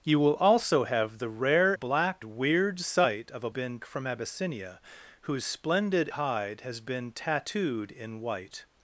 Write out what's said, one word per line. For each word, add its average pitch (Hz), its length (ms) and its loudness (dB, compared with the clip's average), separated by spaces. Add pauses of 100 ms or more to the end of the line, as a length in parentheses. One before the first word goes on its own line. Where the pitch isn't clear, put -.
"You 151 160 4
will 147 160 6
also 185 500 4
have 110 340 0
the 117 100 -4
rare 143 440 4
black 156 520 -2
weird 156 560 0
sight 117 500 2
of 120 140 -8
a 117 60 -4
been 123 340 -6
from 131 240 -8
Abyssinia 117 720 -6 (420)
whose 139 240 -4
splendid 185 640 0
hide 110 520 -4
has 117 200 -10
been 123 300 -6
tattooed 143 800 -2
in 110 300 -12
white. 98 440 -8 (180)